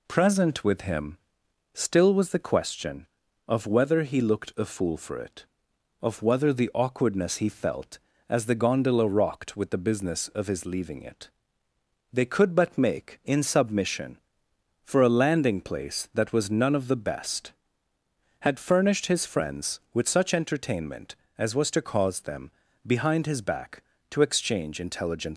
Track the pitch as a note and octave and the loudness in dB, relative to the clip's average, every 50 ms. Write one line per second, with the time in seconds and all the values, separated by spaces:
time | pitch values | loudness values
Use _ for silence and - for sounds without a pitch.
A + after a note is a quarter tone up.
0 | _ - - E3+ F3+ G3+ G3+ F#3+ F3+ D#3+ C#3 - - G#2 G2 - - G2 E2 D2+ | _ 0 2 4 4 4 4 4 2 2 0 0 0 0 0 0 -2 -4 -4 -4
1 | D2 D2 E2 _ _ _ _ _ _ _ _ _ _ _ _ - - - - E3+ | -4 -6 -12 _ _ _ _ _ _ _ _ _ _ _ _ -8 -8 2 4 6
2 | F3+ G3 G3 G3 F#3+ - - F3 - - - F2+ - - - - - D#2+ C#2 C#2+ | 6 6 6 4 0 0 -2 -6 -2 2 0 0 0 0 -10 -8 -8 -8 -8 -10
3 | D2+ _ _ _ _ _ _ _ _ - A#2 A2+ - G#2+ G#2 A#2 C3+ C#3+ D#3+ D#3+ | -16 _ _ _ _ _ _ _ _ -2 -2 -2 0 2 2 2 4 4 2 0
4 | D#3 C3 C3+ C3 A#2+ G#2+ G#2+ G#2 - - - - G#2+ - - - F#2+ E2+ D#2+ D2 | 0 0 0 0 2 2 0 0 -2 -10 -6 -6 -6 -6 -4 -4 -2 -4 -2 -6
5 | - - C2+ A#1+ A#1 - _ - - _ _ _ _ _ _ _ _ _ _ _ | -8 -10 -10 -10 -10 -12 _ -20 -20 _ _ _ _ _ _ _ _ _ _ _
6 | - A2+ G#2+ - G#2+ A2 B2 B2+ D3 D3+ C3+ B2 A#2+ - - - B2 B2+ - - | -6 -6 -4 0 0 2 2 4 2 0 2 2 0 0 2 -2 -2 -2 0 0
7 | C#3 A2+ G2 F#2+ F2 E2+ - - G#2+ G#2+ - - - E2+ B1+ C2+ - _ - - | 0 0 2 0 -4 -4 -2 -2 -2 -4 -4 -2 -4 -4 -4 -4 -10 _ -18 -20
8 | _ _ _ _ _ - - A#2+ A2 A2+ A#2+ A2+ A#2 A#2+ B2+ C3+ B2+ C3 B2 A#2 | _ _ _ _ _ -2 -2 -2 0 0 0 2 4 2 4 4 2 4 4 4
9 | A2+ G#2 G2 G#2 G2+ - - _ - - - G#2 G2 - - F#2 F2 A2+ A2 G2+ | 2 4 4 4 2 2 0 _ -14 -12 -6 -6 -4 -2 -4 -2 0 -2 -2 0
10 | G2 F2 E2 - - - _ G#2+ G2 G2+ G2 F2 - F2+ F2+ F#2 F2+ D#2+ D2 C2 | -2 -4 -4 -4 -6 -6 _ -6 -2 -2 -4 -4 -4 -6 -4 -4 -4 -6 -10 -12
11 | B1 B1+ B1+ _ - - _ _ _ _ _ _ _ _ _ _ _ _ _ _ | -12 -16 -16 _ -20 -20 _ _ _ _ _ _ _ _ _ _ _ _ _ _
12 | _ _ - B2 B2+ B2 - - G3+ F#3+ E3+ F3 F3 - - - B2+ G#2+ D#2 C2+ | _ _ -2 -2 -2 0 4 2 2 4 4 2 2 2 2 0 2 2 0 -2
13 | _ - - _ _ - C#3 D3 C#3 - - D#3 B2 A2 G#2+ G2+ F#2 - - - | _ -16 -20 _ _ 0 0 0 0 2 2 2 2 4 0 0 0 0 -4 -6
14 | D2+ B1+ B1+ _ _ _ _ _ _ _ _ _ _ _ _ _ _ - - C3+ | -8 -12 -14 _ _ _ _ _ _ _ _ _ _ _ _ _ _ 0 4 6
15 | B2+ A#2+ A#2+ A#2+ C3 D3 E3 E3 C#3 B2+ G2+ F#2 - - - C#2 C#2 C#2+ - - | 6 6 6 4 4 4 4 4 2 2 0 0 -4 -6 -6 -6 -6 -6 -8 -8
16 | - _ _ A2+ A2 - - A2+ G2+ G2 G#2+ A2 B2 C#3 D3 C#3+ C3 B2 C3+ A#2+ | -10 _ _ 0 0 2 2 0 0 2 2 2 2 2 2 0 0 -2 -2 -2
17 | G2+ - - - - - - - - - _ _ _ _ _ _ _ _ _ _ | -2 -4 -6 -4 -6 -8 -8 -8 -10 -14 _ _ _ _ _ _ _ _ _ _
18 | _ _ _ _ _ _ _ _ - D3 C#3 - - - F3+ F#3 F#3+ G3+ G3+ - | _ _ _ _ _ _ _ _ -2 -2 0 0 0 2 4 4 4 2 2 0
19 | - - F3+ E3+ - - - - D#2 D2 C#2+ C#2+ D2 - - - _ _ _ A#2 | 0 0 0 0 0 -2 -2 -2 -2 -2 -6 -8 -8 -8 -8 -10 _ _ _ -2
20 | A#2 - - F3 F#3 - - E3+ D#3+ - D#3 C#3 - - A2+ E2+ D#2+ D2 C2+ A#1 | 0 2 2 2 2 2 0 -2 -2 -2 -4 -6 -4 -4 -4 -4 -4 -8 -10 -12
21 | - - - _ _ _ _ - G#2+ A2 G#2+ C#3 D3+ - - - - - - G#2+ | -14 -18 -20 _ _ _ _ -4 -4 -2 0 -2 -2 0 0 -2 -2 0 0 2
22 | G2 F#2+ F#2 - - - D2 C#2 C2+ - _ _ _ _ _ _ _ G#2+ B2 A#2+ | 2 2 0 -4 -8 -8 -10 -10 -12 -16 _ _ _ _ _ _ _ -2 0 0
23 | C#3 D#3 D#3 E3 D3+ D3+ D3+ B2+ G2+ - E2 C2 - - - - _ _ _ _ | 2 0 0 0 -2 -2 -6 -4 -4 -4 -4 -4 -8 -14 -18 -20 _ _ _ _
24 | _ _ - D3 D3 C#3+ - - - - A#2 F#2+ D#2 D2+ D2+ - F2 F2+ - - | _ _ 2 2 2 2 2 -4 -2 -2 -2 -2 -4 -6 -8 -8 -8 -8 -6 -4
25 | F#2+ E2+ E2 D#2+ - E2 D#2+ | -4 -4 -4 -4 -6 -8 -6